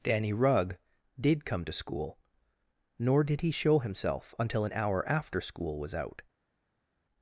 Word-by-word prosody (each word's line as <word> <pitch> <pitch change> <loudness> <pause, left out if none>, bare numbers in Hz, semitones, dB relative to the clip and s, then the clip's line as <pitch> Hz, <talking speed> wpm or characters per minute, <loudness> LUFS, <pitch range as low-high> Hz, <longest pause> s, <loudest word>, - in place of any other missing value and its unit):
Danny 110 -3 +1
Rugg 105 -6 +3 0.4
did 150 +1 +3
come 85 - -3
to 80 - -6
school, - - -4 0.8
nor 130 +5 +4
did 150 -1 -1
he 170 -2 +2
show 155 0 +5
himself 115 -8 -4
until 115 -2 0
an 105 - -3
hour 105 -3 0
after 150 - -1
school 75 -3 -5
was 75 0 -6
out. - - -6
115 Hz, 150 wpm, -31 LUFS, 95-145 Hz, 0.8 s, show